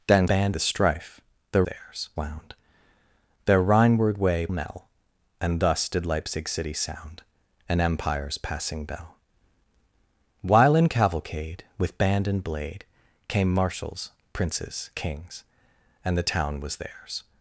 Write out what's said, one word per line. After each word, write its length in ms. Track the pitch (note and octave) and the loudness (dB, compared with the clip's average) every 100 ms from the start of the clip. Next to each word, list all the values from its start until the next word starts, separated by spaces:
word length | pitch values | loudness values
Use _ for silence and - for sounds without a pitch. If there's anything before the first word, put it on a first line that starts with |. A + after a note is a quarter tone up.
| - | 6
"Then 200 | G2+ F2+ | 4 6
band 300 | G2 G2+ | 2 2
the 60 | E2 | -2
strife. 600 | - - F#2 D#2 - - _ _ _ | -4 2 2 0 -10 -20 _ _ _
The 120 | G2 | 0
theirs 480 | F2+ - - - - - | 0 -2 -16 -16 -10 -8
wound 380 | D2+ D2+ - - _ _ _ _ _ _ _ _ | -8 -10 -14 -20 _ _ _ _ _ _ _ _
Their 180 | - F#2+ | 4 4
Rhineward 540 | F#2 G#2+ A#2 A2+ A2 G2 | 6 6 6 4 2 2
way 300 | F#2+ E2+ E2 | 0 0 -2
mell; 360 | F2+ - - _ _ _ _ _ _ | -4 -6 -12 _ _ _ _ _ _
And 180 | E2+ E2+ | -2 2
thus 300 | F2 D#2 - | 2 0 -2
did 160 | F2+ | -4
Leipzig 420 | E2 D#2 - F2+ D#2+ | -2 -4 -4 -8 -6
City 260 | - D#2 | -6 -6
sound 500 | D#2 - D#2 D#2 E2 _ _ _ _ - | -6 -8 -8 -14 -20 _ _ _ _ -2
An 140 | F2 | 0
Empire's 560 | E2+ D#2 - D2 C#2+ - | 2 0 -2 -4 -6 -10
passing 480 | - D2+ - D#2+ | -8 -8 -6 -8
bell; 320 | D2 D2 E2+ _ _ _ _ _ _ _ _ _ _ _ _ _ | -8 -10 -12 _ _ _ _ _ _ _ _ _ _ _ _ _
"While 320 | F2+ G#2+ C3+ | 4 6 8
in 140 | D#3 E3 | 6 4
cavalcade, 760 | A#2 G2+ E2 - D#2 D#2+ F2 - - | 4 2 0 -6 -8 -8 -12 -16 -4
with 180 | F2+ _ | -4 _
band 300 | F#2+ G2 G2 | 2 2 0
and 160 | G2 | -2
blade, 420 | F#2 D2+ D2+ G2 - _ _ _ - | -2 -6 -6 -10 -18 _ _ _ -4
Came 220 | G#2 F#2 | 0 2
Marshals, 600 | F#2 F#2 - D#2+ E2+ - _ _ | 2 0 -2 -10 -10 -14 _ _
Princes, 600 | - F2 - - - - | -4 -4 -4 -8 -12 -12
Kings; 500 | - F2 D2 E2+ - _ _ _ _ _ _ | -8 -8 -8 -12 -18 _ _ _ _ _ _
And 140 | F#2 F2 | -2 -2
the 40 | |
town 360 | E2+ F2 D2 D2 | -2 -2 -4 -4
was 160 | D2 | -8
theirs. 480 | - - - - - - _ | -10 -12 -14 -14 -14 -16 _